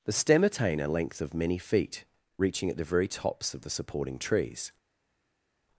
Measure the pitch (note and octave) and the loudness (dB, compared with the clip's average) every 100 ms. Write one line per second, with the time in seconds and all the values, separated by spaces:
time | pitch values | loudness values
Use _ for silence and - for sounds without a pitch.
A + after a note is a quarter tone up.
0 | - G#2 - D#3 G3+ - G#2 D2+ D2 E2 | -2 -2 4 6 6 2 2 2 2 0
1 | E2 - D2+ E2 E2+ F2+ - G#2 D#2 - | 0 -4 -4 0 0 0 2 2 2 -8
2 | - _ _ - F#2+ - F#2 C#2 D#2 F2 | -16 _ _ -2 0 0 -4 -2 0 2
3 | G2 - - - - C2+ - - C#2 D2 | 0 -2 -4 -4 -8 -8 -8 -8 -4 -4
4 | C2+ C2 - G#2+ A#1+ A#1 - _ _ _ | -4 -6 0 0 0 -8 -14 _ _ _
5 | _ _ _ _ _ _ _ | _ _ _ _ _ _ _